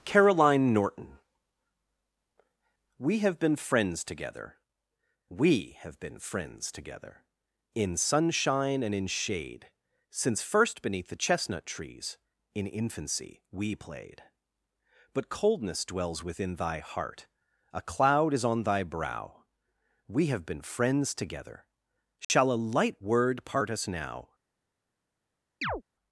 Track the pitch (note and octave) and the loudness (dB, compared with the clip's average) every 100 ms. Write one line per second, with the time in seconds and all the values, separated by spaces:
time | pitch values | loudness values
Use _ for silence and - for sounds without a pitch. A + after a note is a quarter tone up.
0 | - G3+ G3+ F3+ D3 C#3 C3 G#2+ G2 - | 6 8 8 8 8 8 6 4 2 -4
1 | C#2+ C#2 _ _ _ _ _ _ _ _ | -16 -18 _ _ _ _ _ _ _ _
2 | _ _ _ _ _ _ _ _ _ _ | _ _ _ _ _ _ _ _ _ _
3 | B2+ G#3+ G3+ E3 D#3+ D3 - B2 G2 E2+ | 0 2 2 4 2 2 2 2 2 -2
4 | - D2+ C2+ A#1 G#1+ - _ _ _ _ | -8 -8 -8 -8 -14 -16 _ _ _ _
5 | _ _ _ F2+ D#3+ B2+ B1+ - E2+ D2 | _ _ _ 2 4 4 0 -12 -14 -10
6 | D#2 A1 - G#2 C#2+ A1 - - C#2+ - | -12 -12 -8 -6 -6 -10 -10 -10 -12 -14
7 | - - _ _ _ _ _ A#2 G2 F2 | -16 -20 _ _ _ _ _ -2 0 0
8 | - D3 E3 D#3+ D3+ C3+ C3+ C3+ A2 G2+ | 2 2 2 2 0 0 0 0 -2 -2
9 | F#2+ - - F#2 C2+ A#1+ - _ _ _ | -2 -4 -4 -4 -6 -14 -20 _ _ _
10 | _ - C3+ G#2+ - G#3 A3+ - A#2+ F#2+ | _ -2 0 -2 0 2 2 0 -6 -6
11 | F#2 - - F3 - F2 - - C#2+ A#1+ | -6 -6 0 0 0 -6 -8 -12 -12 -12
12 | - - _ _ _ G#2 G2 G#2+ A#2 - | -14 -14 _ _ _ -6 -6 -4 -4 -4
13 | D2 - G1+ - _ F#2 G#2+ F#2+ - C2+ | -6 -6 -8 -20 _ -6 -4 -6 -10 -14
14 | G1+ - - _ _ _ _ _ _ _ | -14 -20 -20 _ _ _ _ _ _ _
15 | _ - - - G#3 G#3+ G2+ D#2+ - F#2 | _ -6 -4 2 2 2 -2 -4 -4 -2
16 | F2 D#2+ E2+ E2+ F#2 F2 E2 D#2+ - - | -2 -4 -8 -4 -4 -2 -2 -4 -6 -6
17 | D2 - - _ _ _ _ E2+ - - | -6 -10 -20 _ _ _ _ -12 -10 2
18 | C3+ C#3+ D#3+ C#3 A#2 A2+ G#2 G2+ F2 E2 | 4 4 2 2 2 0 2 0 -2 -4
19 | D2 A1+ G1+ - _ _ _ _ _ _ | -6 -6 -10 -18 _ _ _ _ _ _
20 | - G#2+ E3 A2+ E2 D2+ - - B2 C#3 | -4 0 0 -2 -4 -8 -8 0 2 2
21 | C#3 - E2 D2 A#1 - _ _ _ _ | 0 -4 -8 -8 -12 -18 _ _ _ _
22 | _ _ - D3+ C3 A#2 A2+ B2+ A#3 - | _ _ 2 4 6 2 2 2 0 -2
23 | G2 A#2+ B2 B2 - C3+ A2 A2 - E2+ | 2 4 4 0 -4 -2 -2 -4 -4 -6
24 | C2+ B1 - _ _ _ _ _ _ _ | -6 -10 -14 _ _ _ _ _ _ _
25 | _ _ _ _ _ _ B5 C5 _ _ | _ _ _ _ _ _ -8 -8 _ _
26 | _ | _